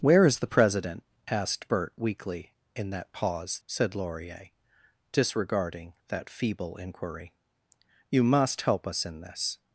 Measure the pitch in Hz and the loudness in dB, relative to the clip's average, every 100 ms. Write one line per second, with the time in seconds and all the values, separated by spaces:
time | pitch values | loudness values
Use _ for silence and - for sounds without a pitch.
0 | 139 180 175 - - - 110 101 87 85 | 8 8 8 4 2 6 6 4 -4 -8
1 | _ _ - 110 95 - - 101 85 - | _ _ -4 -4 -2 -8 -2 -2 -2 -4
2 | 113 101 101 87 - _ _ - 98 95 | -4 -4 -8 -8 -12 _ _ -10 -6 -6
3 | - - 101 87 87 - - - 110 98 | -10 -4 -2 -2 -8 -12 -10 -2 -2 -2
4 | 90 82 85 85 - _ _ _ _ _ | -6 -8 -12 -14 -18 _ _ _ _ _
5 | _ - 127 113 95 104 87 85 85 - | _ 0 2 0 0 -2 -2 -8 -14 -20
6 | _ 92 - - 117 98 87 - 90 - | _ -8 -8 -4 -4 -2 -8 -8 -12 -8
7 | 87 80 85 _ _ _ _ _ _ _ | -10 -10 -14 _ _ _ _ _ _ _
8 | _ 135 120 143 135 - - 101 95 - | _ 2 4 4 2 0 0 0 -2 -6
9 | 87 80 82 - - - _ | -8 -10 -14 -10 -10 -10 _